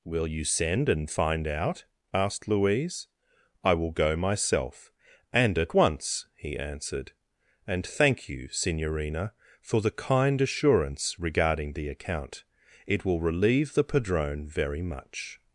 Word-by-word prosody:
"Will 80 -1 -3
you 80 0 -5
send 85 - +2
and 75 -1 +1
find 80 -1 0
out?" 75 0 -3 0.3
asked 95 +3 -1
Louise. 105 - +1 0.6
"I - - +6
will 85 -1 -1
go 80 -1 +2
myself, 95 +5 0 0.4
and 115 -8 +4
at 80 +1 -1
once," 70 -3 +3
he - - -7
answered. 70 -2 -7 0.5
"And 90 0 -3
thank 140 - +3
you, 65 -2 -9
signorina, 80 -2 -2 0.3
for - - 0
the - - +1
kind 135 +1 +2
assurance 135 - +2
regarding 80 -2 +1
the 75 0 -6
account. 70 - -7 0.4
It 100 +1 0
will 90 -4 +1
relieve 105 - +2
the 145 - +4
padrone 80 - -1
very 75 +1 -3
much." 90 -1 -8
85 Hz, 135 wpm, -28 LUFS, 75-105 Hz, 0.6 s, I